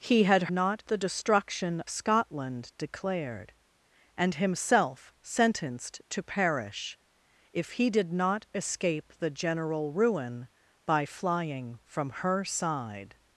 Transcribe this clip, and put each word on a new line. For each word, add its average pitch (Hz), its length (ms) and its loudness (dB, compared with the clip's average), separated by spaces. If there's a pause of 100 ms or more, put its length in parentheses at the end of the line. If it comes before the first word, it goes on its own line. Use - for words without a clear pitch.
He 226 200 6
had 190 280 8
not 185 360 0
the 214 100 0
destruction 185 920 0
Scotland 139 880 -2
declared, 151 760 -6 (640)
and 175 200 0
himself 180 840 2
sentenced 175 880 -2
to - 140 -4
perish 151 760 -2 (540)
if - 200 -4
he 247 180 0
did 190 240 0
not 185 400 0
escape 170 680 -2
the 165 100 0
general 156 600 -2
ruin 143 560 0 (380)
by 151 180 4
flying 143 800 -4
from 139 260 -4
her 185 360 -2
side! 113 680 -4 (200)